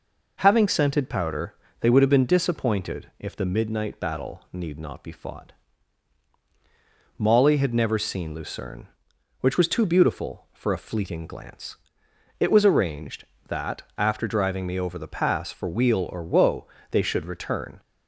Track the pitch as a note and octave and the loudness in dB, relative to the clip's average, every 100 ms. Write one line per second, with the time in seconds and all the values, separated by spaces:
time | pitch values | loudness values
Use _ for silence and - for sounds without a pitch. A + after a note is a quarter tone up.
0 | _ _ _ - G3 A3 G#3 - C#3+ C#3+ | _ _ _ 2 4 6 2 2 2 2
1 | C3 A2 E2 D2+ E2+ _ _ _ A#2 B2+ | -2 -2 -2 -2 -6 _ _ _ 4 6
2 | C3+ C#3 C3 F3 - E3 A#2+ G2+ F2+ D2 | 6 4 4 2 0 -2 0 0 -4 -10
3 | - _ G2 - F#2 G2+ A2 A2 G#2+ - | -12 _ -10 -4 0 0 0 -2 -4 -4
4 | E2+ D#2 A#1 - _ F2+ E2+ D2 D2+ C#2 | -6 -4 -8 -10 _ -8 -6 -6 -10 -10
5 | E2 - - C#2 - _ _ _ _ _ | -12 -12 -12 -12 -18 _ _ _ _ _
6 | _ _ _ _ _ _ _ _ _ _ | _ _ _ _ _ _ _ _ _ _
7 | _ - G#2+ A#2 C#3+ D3 C3+ A#2 A2+ G#2+ | _ -2 4 6 6 4 2 0 0 0
8 | - F#2+ D#2+ D#2 - - A#1+ A1+ - _ | -2 -6 -6 -8 -10 -10 -10 -12 -16 _
9 | _ _ _ _ C3 - E3+ - G3 F3 | _ _ _ _ 0 2 0 0 2 4
10 | C#3 - C#2+ - _ _ - F2+ - A2 | 4 2 -10 -10 _ _ -4 -4 -4 -6
11 | F#2+ E2 D#2 A1 A1 - - - _ _ | -4 -6 -8 -12 -14 -16 -18 -18 _ _
12 | _ _ _ _ F3 G#3+ G3 D3 F2+ D2 | _ _ _ _ 4 6 6 4 2 -4
13 | D#2 - - _ _ D#2+ D2 - - - | -10 -14 -18 _ _ -6 -6 -8 -12 -2
14 | G#2+ G#2+ A2 G#2+ F#2+ F#2+ F2+ F#2 F2+ F2 | -2 0 -2 0 0 -2 -4 -4 -4 -6
15 | D#2 - D3 F2 E2+ - F2+ F#2 B2 G2+ | -10 -4 -2 -2 -6 -8 -6 0 2 2
16 | F2+ F2 E2+ D3+ C3+ C#2 - - _ G#2 | -2 -6 0 2 2 0 -10 -20 _ -2
17 | F#2 F#2+ E2 F2 - G#2+ C2 - _ _ | 0 -4 -6 -10 -6 -6 -6 -14 _ _